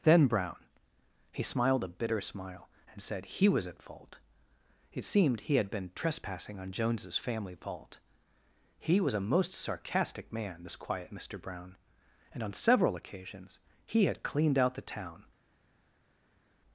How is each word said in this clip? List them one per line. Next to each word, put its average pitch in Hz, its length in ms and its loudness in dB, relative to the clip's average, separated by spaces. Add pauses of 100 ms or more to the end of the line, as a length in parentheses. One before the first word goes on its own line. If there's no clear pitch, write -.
Then 160 240 8
Brown 95 300 0 (760)
he - 100 -4
smiled 131 380 2
a 92 180 -6
bitter 113 200 2
smile 92 480 -6 (240)
and 101 100 -12
said 95 240 -6
he - 220 2
was 127 180 2
at 87 160 -12
fault, - 380 -18 (720)
It 117 140 -4
seemed 147 360 4
he 147 140 0
had 104 160 2
been 92 240 -4
trespassing 101 640 -4
on 95 140 -8
Jones's 113 440 0
family 107 360 -4
vault; - 460 -10 (800)
He 180 200 2
was 151 140 0
a 104 80 0
most 131 320 2
sarcastic - 800 -2
man, 95 300 -6
this 90 120 -2
quiet 92 360 -6
Mister 101 260 -8
Brown, 92 400 -10 (560)
And 123 80 -6
on 107 120 -4
several 202 420 2
occasions 92 640 -12 (260)
he 226 200 4
had 107 180 -2
cleaned 147 340 2
out 127 160 4
the - 80 -8
town. 90 440 -10 (1500)